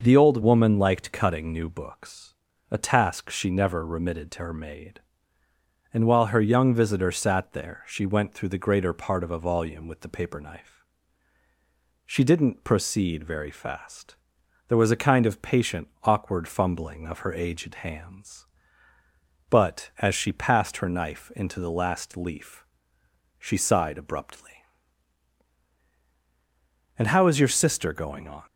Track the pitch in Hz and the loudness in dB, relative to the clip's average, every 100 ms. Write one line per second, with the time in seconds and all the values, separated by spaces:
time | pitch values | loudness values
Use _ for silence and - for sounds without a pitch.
0 | 113 135 147 127 110 117 113 104 98 92 | 8 8 8 6 4 6 6 4 4 2
1 | - - 95 80 80 80 82 90 - - | -4 -2 -2 -2 -6 -6 -6 -8 -14 -16
2 | - - - _ _ _ _ 110 - 127 | -20 -20 -20 _ _ _ _ -6 0 2
3 | 98 - - - 101 92 98 85 82 82 | 2 -4 -10 -6 -2 0 0 -2 -6 -4
4 | 87 80 76 - 85 80 78 76 80 - | -4 -6 -10 -12 -10 -10 -12 -14 -18 -20
5 | _ _ _ _ _ _ _ _ _ 113 | _ _ _ _ _ _ _ _ _ 0
6 | 113 120 113 113 107 123 131 117 110 101 | 4 4 4 2 4 4 4 4 2 2
7 | 92 - 104 95 - - 78 85 - - | -2 0 0 0 -2 -12 -12 -16 -14 -6
8 | 98 104 104 - 98 92 107 101 92 82 | 0 0 -2 -6 -6 -4 0 2 0 -4
9 | - 92 85 82 87 87 82 78 80 78 | -4 -4 -2 -4 -2 -2 -4 -10 -14 -14
10 | - - 87 76 76 80 _ _ _ _ | -14 -10 -10 -10 -16 -20 _ _ _ _
11 | _ _ _ _ _ _ _ _ _ _ | _ _ _ _ _ _ _ _ _ _
12 | _ - 131 165 139 - - 104 - 110 | _ 0 4 4 2 -2 0 0 0 -2
13 | 90 80 76 78 73 - - - - - | -2 -4 -8 -8 -10 -10 -12 -12 -14 -20
14 | - _ _ _ _ _ _ 117 110 117 | -20 _ _ _ _ _ _ 2 4 2
15 | - 131 113 - - 127 113 85 76 _ | 4 4 4 -2 -2 0 0 -6 -12 _
16 | - 107 - 92 82 - 92 82 80 78 | 2 2 0 -6 -4 -2 0 -2 -8 -12
17 | 80 80 95 82 87 82 80 - 82 78 | -12 -8 -6 -4 -6 -6 -12 -10 -10 -10
18 | 85 95 101 - _ _ _ _ _ _ | -14 -20 -20 -20 _ _ _ _ _ _
19 | _ _ _ _ _ 120 92 - - - | _ _ _ _ _ 4 4 -4 -20 -2
20 | 101 - - - - 117 101 - 92 87 | -2 0 -4 -4 0 2 0 -6 -6 -4
21 | 80 78 - - 95 - 87 82 90 85 | -6 -10 -18 -8 -8 -6 -6 -4 -4 -6
22 | - 90 87 76 - - _ _ _ _ | -10 -10 -10 -10 -16 -20 _ _ _ _
23 | _ _ _ _ - 98 - 98 78 76 | _ _ _ _ -4 -2 2 2 0 -8
24 | 76 76 - - - - _ _ _ _ | -8 -8 -8 -20 -20 -20 _ _ _ _
25 | _ _ _ _ _ _ _ _ _ _ | _ _ _ _ _ _ _ _ _ _
26 | _ _ _ _ _ _ _ _ _ - | _ _ _ _ _ _ _ _ _ -4
27 | 110 185 185 143 135 - - - 85 78 | 2 4 4 4 2 4 0 0 -6 -6
28 | 78 73 78 73 - | -10 -12 -16 -18 -20